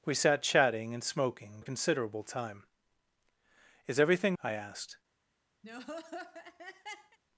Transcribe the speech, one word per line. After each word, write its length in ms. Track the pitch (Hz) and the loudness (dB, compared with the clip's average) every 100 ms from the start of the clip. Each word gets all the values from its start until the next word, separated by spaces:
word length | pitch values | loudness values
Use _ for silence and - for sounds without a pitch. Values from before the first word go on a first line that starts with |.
We 120 | - | 0
sat 260 | 139 156 147 | 4 4 4
chatting 540 | - 160 131 110 113 | 4 6 6 4 -4
and 80 | 120 | -6
smoking 580 | - - 127 - 107 107 | -4 0 0 -2 -16 -14
a 60 | |
considerable 600 | 120 131 - 147 110 107 | -10 -2 0 0 -2 -6
time. 440 | 104 131 113 101 - _ _ _ _ _ _ _ _ _ - _ - | -8 -6 -8 -10 -20 _ _ _ _ _ _ _ _ _ -20 _ -2
"Is 100 | 131 | 4
everything?" 400 | 151 180 208 180 | 6 6 2 0
I 100 | 120 | -2
asked. 440 | 107 104 95 - - _ _ _ _ _ _ 214 240 254 320 320 349 349 330 349 _ 359 370 415 415 _ 440 _ | -4 -8 -12 -14 -16 _ _ _ _ _ _ -18 -14 -12 -12 -10 -12 -12 -16 -20 _ -18 -16 -16 -16 _ _ _